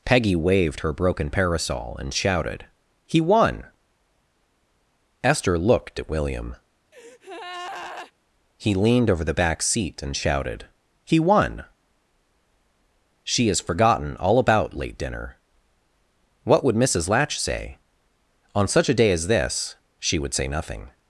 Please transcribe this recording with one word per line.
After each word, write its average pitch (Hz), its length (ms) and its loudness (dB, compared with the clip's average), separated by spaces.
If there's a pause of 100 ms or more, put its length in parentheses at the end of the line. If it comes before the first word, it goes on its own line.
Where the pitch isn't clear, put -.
Peggy 113 300 4
waved 87 460 2
her 80 120 -4
broken 82 360 0
parasol 76 680 -2
and 67 140 -8
shouted, 90 520 -2 (400)
"He 165 160 2
won!" 160 440 2 (1600)
Esther 113 340 2
looked 95 420 0
at - 120 -8
William. 65 480 -4 (2000)
He 107 180 -2
leaned 110 360 2
over 82 140 0
the 78 100 -2
back 82 280 0
seat 87 400 -4
and 69 140 -6
shouted, 67 520 -4 (360)
"He 160 160 2
won!" 175 460 0 (1600)
She - 260 2
has 87 120 2
forgotten 82 560 2
all 98 220 4
about 107 360 2
late 64 220 -8
dinner. 60 420 -10 (1040)
What 135 200 4
would 107 120 2
Missus 107 320 0
Latch 123 300 0
say? 55 400 -6 (760)
On 101 140 2
such 165 200 2
a 139 60 2
day 113 180 4
as 85 140 0
this 87 500 -2 (220)
she - 200 -2
would 69 160 -4
say 67 140 -2
nothing. 62 420 -8 (200)